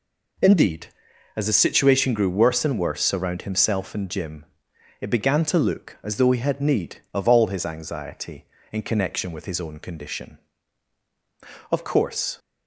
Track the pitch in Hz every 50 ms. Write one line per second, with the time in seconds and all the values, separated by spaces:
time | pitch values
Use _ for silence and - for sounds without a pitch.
0 | _ _ _ _ _ _ _ _ - 190 202 175 135 92 80 - - - _ _
1 | _ _ _ _ _ _ _ 113 101 104 107 - - 151 - - 139 139 135 131
2 | - 135 117 101 101 92 90 98 113 127 123 - - 147 131 101 87 78 78 -
3 | - - - 90 90 90 90 87 - 98 95 - - - 101 95 95 - - 107
4 | 98 90 - 101 82 76 78 73 73 _ _ _ _ _ _ _ _ _ _ _
5 | - 104 117 110 - 135 139 156 160 - - 170 131 101 80 - _ - - -
6 | - 107 101 110 127 127 127 120 120 143 135 - 139 151 143 107 85 - - -
7 | _ _ - 101 92 117 120 120 113 95 98 90 85 85 80 80 80 - 85 78
8 | 71 73 73 _ - - 78 71 _ _ _ _ _ _ - 107 104 - 113 104
9 | 95 85 - - - 90 82 78 - - 87 - 85 78 78 78 - 92 85 76
10 | 73 73 - - 67 - 76 _ _ _ _ _ _ _ _ _ _ _ _ _
11 | _ _ _ _ _ _ _ _ - - - - - - 170 165 - - - 147
12 | 95 - - - - - - - _ _ _ _ _